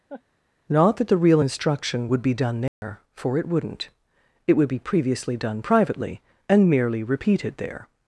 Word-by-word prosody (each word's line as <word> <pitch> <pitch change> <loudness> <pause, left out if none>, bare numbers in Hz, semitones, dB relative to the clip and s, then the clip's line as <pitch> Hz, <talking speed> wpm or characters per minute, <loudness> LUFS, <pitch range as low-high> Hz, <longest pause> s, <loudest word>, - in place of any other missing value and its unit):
Not 165 +10 +4
that 245 -3 -2
the 200 - +4
real 170 -3 +5
instruction 135 -4 -2
would 130 0 0
be 130 -1 +1
done 120 -2 -3
there, 110 -5 -8
for 130 +1 -4
it 165 +1 -2
wouldn't; 160 -3 -4 0.6
it - - +7
would 145 -3 +2
be 130 - -3
previously 130 - -2
done 110 -2 -6
privately, 225 - 0 0.3
and 195 -2 +6
merely 120 -6 +1
repeated 160 - -1
there. - - -10
135 Hz, 165 wpm, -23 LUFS, 120-170 Hz, 0.6 s, it